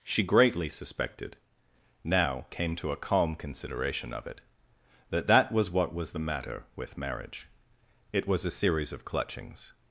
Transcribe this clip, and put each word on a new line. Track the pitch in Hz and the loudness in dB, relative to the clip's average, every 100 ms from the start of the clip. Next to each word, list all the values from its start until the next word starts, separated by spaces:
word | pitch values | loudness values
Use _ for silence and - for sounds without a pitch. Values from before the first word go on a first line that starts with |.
She | - - | -2 -2
greatly | 90 104 127 87 80 | 4 6 6 4 -4
suspected, | - - - 62 - - - _ _ _ _ _ _ | -4 -6 -4 -6 -6 -12 -14 _ _ _ _ _ _
now | 82 92 78 65 - | 0 2 2 -2 -8
came | - 85 82 | -4 -2 -2
to | 76 | -4
a | 73 | -6
calm | - 98 82 80 | 0 2 2 -2
consideration | 73 67 - 64 67 - 58 | -6 -6 -6 -4 -4 -4 -8
of | 55 - | -10 -10
it, | - _ _ _ _ _ _ _ | -14 _ _ _ _ _ _ _
that | 85 85 | -2 6
that | 117 - | 6 6
was | 110 95 | 2 2
what | 90 85 | 2 0
was | 85 80 | -2 -4
the | 80 | -4
matter | 78 71 64 52 - - | -4 -4 -6 -10 -10 -10
with | 64 - | -10 -6
marriage: | 67 57 - - - _ _ _ _ _ _ | -6 -6 -8 -14 -16 _ _ _ _ _ _
it | 98 98 | -2 2
was | 90 | 2
a | 90 | 4
series | - 98 80 76 | 4 4 2 0
of | 76 | -6
clutchings. | - 78 - - 50 50 - _ _ | -4 -4 -2 -8 -12 -14 -16 _ _